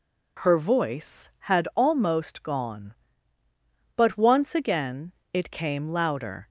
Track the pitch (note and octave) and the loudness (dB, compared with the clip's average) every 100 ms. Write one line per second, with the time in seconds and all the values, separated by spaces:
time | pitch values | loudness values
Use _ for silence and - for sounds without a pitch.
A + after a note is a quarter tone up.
0 | _ _ _ - F3+ E3+ D#3+ B3+ B2+ C3+ | _ _ _ -2 2 2 4 2 2 -4
1 | - - - _ - F3+ E3 - C4+ D#4 | -10 -16 -18 _ 0 0 2 2 2 2
2 | F#3+ D#3+ D#3+ - - C#3 A#2+ G#2 G2+ - | 0 0 -4 -10 -6 -4 -4 -8 -14 -18
3 | _ _ _ _ _ _ _ _ _ - | _ _ _ _ _ _ _ _ _ 2
4 | A3+ - A3 C4 C#4+ E4 C4 E3 C3+ C3 | 2 6 4 6 2 -2 0 -2 -2 -6
5 | E3+ _ _ F3 F3 - D#3+ C#3+ D#3 E3+ | -10 _ _ -6 -4 -6 -4 -4 -4 -2
6 | E3 C#3 A2+ G2 - | -2 -2 -6 -10 -12